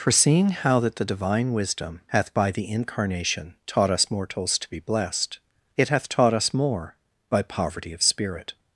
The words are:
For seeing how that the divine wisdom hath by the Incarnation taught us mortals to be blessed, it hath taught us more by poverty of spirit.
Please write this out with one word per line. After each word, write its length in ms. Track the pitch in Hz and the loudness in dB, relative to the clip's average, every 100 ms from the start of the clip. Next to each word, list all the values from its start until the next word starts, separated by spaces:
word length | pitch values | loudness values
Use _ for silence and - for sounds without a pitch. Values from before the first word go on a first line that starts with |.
For 180 | - - | 4 4
seeing 300 | 151 160 196 | 6 6 4
how 300 | 180 143 127 | 2 2 2
that 160 | 117 | 2
the 100 | - | -2
divine 480 | 95 98 95 107 127 | -4 -2 0 0 0
wisdom 480 | 113 98 - 82 82 _ | -2 -2 -4 -8 -10 _
hath 260 | 110 - | 0 0
by 160 | - 98 | 0 0
the 180 | 95 95 | -2 -4
Incarnation 840 | 107 120 - 101 90 85 - 82 - - | -4 -4 -4 -2 -2 -4 -4 -8 -14 -2
taught 240 | - 98 | 2 2
us 180 | 90 - | 2 0
mortals 480 | 104 95 - 90 - | -2 -4 -4 -2 -4
to 120 | - | -4
be 100 | 82 | -10
blessed, 580 | - 110 87 - - - _ _ _ - | -4 -2 -2 -4 -6 -8 _ _ _ 0
it 120 | 135 | 2
hath 200 | 143 - | 2 0
taught 240 | - 120 | 4 4
us 220 | 113 - | 4 0
more 400 | 135 143 104 80 _ _ _ _ | 0 0 -2 -6 _ _ _ _
by 140 | 104 | -2
poverty 500 | 101 - 85 - - | 0 -2 -2 -4 -12
of 80 | 82 | 0
spirit. 540 | - - 101 80 - - _ | 0 0 -6 -6 -12 -18 _